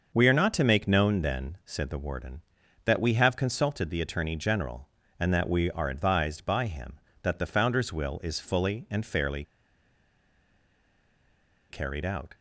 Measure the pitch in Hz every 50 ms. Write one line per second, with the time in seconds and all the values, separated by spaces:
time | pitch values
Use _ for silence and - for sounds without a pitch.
0 | _ _ _ 117 120 127 131 147 180 220 - - 147 120 107 104 - 98 98 98
1 | 101 104 107 95 78 71 65 64 65 69 85 - _ - - - 76 71 73 71
2 | 71 73 69 62 64 62 65 69 _ _ _ _ _ _ _ _ _ - 110 -
3 | 104 120 110 117 123 127 120 - 131 127 - - 147 139 - - 95 78 90 82
4 | 82 - - 92 80 78 80 78 - 107 110 101 73 62 58 60 - _ _ _
5 | _ _ _ _ 87 90 90 87 - - 87 87 85 87 - 87 78 69 67 71
6 | 92 95 95 85 76 76 73 - - - 98 120 127 110 80 69 60 - - -
7 | _ _ _ _ - 90 82 - 87 - - 104 110 123 120 127 117 - - 78
8 | 73 67 73 - - 82 78 - - - 95 90 90 98 101 117 190 _ 104 104
9 | 107 - - 85 71 69 71 73 73 _ _ _ _ _ _ _ _ _ _ _
10 | _ _ _ _ _ _ _ _ _ _ _ _ _ _ _ _ _ _ _ _
11 | _ _ _ _ _ _ _ _ _ _ _ _ _ _ - - - 67 69 76
12 | 78 92 98 76 - - - _